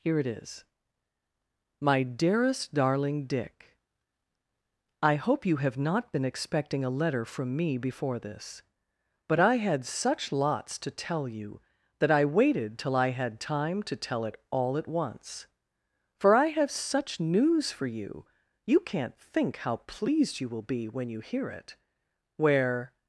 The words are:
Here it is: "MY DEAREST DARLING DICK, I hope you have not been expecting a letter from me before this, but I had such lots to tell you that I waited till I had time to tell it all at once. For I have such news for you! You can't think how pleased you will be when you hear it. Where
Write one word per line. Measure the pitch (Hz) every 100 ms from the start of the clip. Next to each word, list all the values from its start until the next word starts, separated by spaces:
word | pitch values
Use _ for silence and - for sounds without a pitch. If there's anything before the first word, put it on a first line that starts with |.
Here | 165 160
it |
is: | 123 107 - - _ _ _ _ _ _ _ _ _ _ _ _
"MY | 143 135
DEAREST | 127 120 165 220 254 262 -
DARLING | 147 131 135 143 147 131
DICK, | 135 - _ _ _ _ _ _ _ _ _ _ _ _ _ _ _
I | 156 147
hope | 196 285 190
you | 147
have | 139 127
not | 147 202 -
been | 147
expecting | 131 - - 160 143 139 131
a | 131
letter | 165 127 113
from | - 127
me | 139 170 131
before | 127 - 139 120
this, | 104 104 - - _ _ _ _ _ _ -
but | 156
I | 196 254
had | 208 147
such | 123 - 240 302 -
lots | 139 147 127 - -
to | 143
tell | - - 170 131
you | 110 104 - _ _ _ _
that | 147
I | 151
waited | 147 165 285 220 107 113
till | 143 131
I | 127
had | 123 123 110
time | - 147 156 196
to | - 123
tell | - 123
it | 110 - _
all | 131 127 143
at | -
once. | 160 156 - - - - _ _ _ _ _ _ _
For | 196
I | 226 311
have | 311 285
such | - - 269 - -
news | 160 185 302 330 -
for | - 131
you! | 110 101 - - _ _ _ -
You | 320
can't | - 180 123 -
think | - 320 214 -
how | 127 117 -
pleased | - 220 311 269 -
you | 123
will | 113
be | 107 123 110
when | 127 123
you | 110
hear | - 254 180
it. | 101 - - _ _ _ _ _ -
Where | 151 139 127 123 123 _